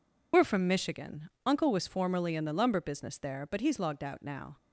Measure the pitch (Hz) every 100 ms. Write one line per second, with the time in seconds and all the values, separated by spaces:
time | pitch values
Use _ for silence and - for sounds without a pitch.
0 | _ _ _ 359 320 196 180 185 - -
1 | 139 151 156 _ 254 285 311 190 - 190
2 | 185 185 175 160 156 156 254 190 - 143
3 | 127 - 143 135 147 202 277 254 170 147
4 | 143 - 151 139 135 147 _